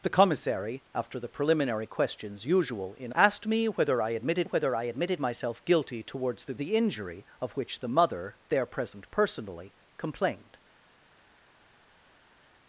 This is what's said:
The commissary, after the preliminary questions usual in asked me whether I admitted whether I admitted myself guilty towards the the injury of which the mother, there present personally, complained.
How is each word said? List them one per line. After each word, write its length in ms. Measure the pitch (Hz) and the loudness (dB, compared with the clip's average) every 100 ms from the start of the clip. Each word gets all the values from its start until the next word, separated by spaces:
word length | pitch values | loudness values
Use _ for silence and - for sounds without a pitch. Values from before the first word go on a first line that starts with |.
The 60 | - | 2
commissary, 720 | - 196 139 135 104 107 131 _ | 6 6 6 2 0 -4 -6 _
after 240 | 123 - 131 | -6 -4 -8
the 100 | 117 | -8
preliminary 560 | - 147 160 135 110 | -2 2 4 2 0
questions 580 | 110 - 139 - 107 101 | -4 -2 0 0 -4 -6
usual 520 | 117 185 151 110 95 | 2 2 2 -2 -6
in 180 | 104 117 | -8 -6
asked 320 | 131 202 - 214 | 4 4 4 0
me 200 | 220 226 | 0 0
whether 340 | 190 143 123 | 0 2 2
I 100 | 110 | 2
admitted 380 | 113 123 170 | 0 -2 -2
whether 320 | 156 170 143 | 0 0 0
I 100 | 117 | 0
admitted 360 | 120 113 175 135 | -2 -4 -2 0
myself 440 | 131 120 123 113 | 0 0 0 -4
guilty 380 | - 170 139 117 | 2 2 2 -8
towards 440 | - 135 127 110 - | -8 -2 -2 -2 -8
the 100 | 120 | -6
the 180 | 143 220 | 0 2
injury 500 | 226 110 92 87 - - | 2 0 -8 -10 -14 -8
of 160 | 127 - | -6 -4
which 240 | 123 - | -4 -4
the 80 | 117 | 0
mother, 480 | 143 175 90 95 - _ | 2 2 0 -8 -12 _
there 160 | 143 120 | -2 0
present 440 | - 120 104 - | -4 -6 -6 -6
personally, 640 | - 208 - 101 85 95 _ _ - | 0 2 0 -6 -12 -14 _ _ -8
complained. 640 | 160 - 185 107 - - _ _ _ _ _ _ _ _ _ _ _ _ _ _ _ - _ _ _ _ | -8 -2 -2 -2 -16 -20 _ _ _ _ _ _ _ _ _ _ _ _ _ _ _ -20 _ _ _ _